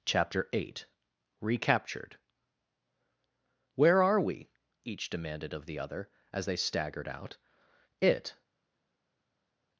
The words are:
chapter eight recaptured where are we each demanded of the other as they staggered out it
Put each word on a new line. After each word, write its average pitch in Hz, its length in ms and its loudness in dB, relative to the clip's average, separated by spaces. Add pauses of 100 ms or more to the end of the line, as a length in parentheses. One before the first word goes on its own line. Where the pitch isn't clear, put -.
chapter - 480 2
eight - 360 -6 (520)
recaptured - 760 0 (1600)
where 170 260 8
are 202 180 4
we 95 300 -2 (340)
each 107 280 -8
demanded 78 420 -6
of 76 140 -8
the 78 100 -6
other 76 320 -8 (240)
as 95 140 -4
they 92 120 -2
staggered 76 520 -4
out 69 280 -12 (640)
it - 380 0 (1400)